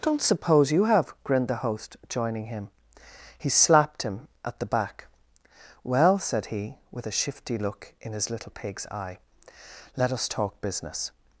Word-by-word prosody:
"Don't 305 -1 +1
suppose 155 - +5
you 185 +7 +5
have," 215 -7 +3
grinned 130 -2 +1
the 125 - -2
host, 110 -3 -5
joining 115 -3 -3
him. 105 -3 -9 0.7
He 140 - -3
slapped 150 +2 +7
him 105 -5 -7 0.2
at - - -8
the - - -3
back. - - -3 0.8
"Well," 155 +10 +5
said 115 - -2
he, 105 0 -7
with 120 - -10
a 110 - -5
shifty 135 0 -2
look 105 -1 -7
in 115 - -9
his 105 +1 -1
little 115 -1 -8
pig's 100 -2 -8
eye, 95 -3 -9 0.8
"let 125 0 +1
us 125 -4 -1
talk 105 -1 -4
business. 100 -3 -4
120 Hz, 165 wpm, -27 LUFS, 105-150 Hz, 0.8 s, slapped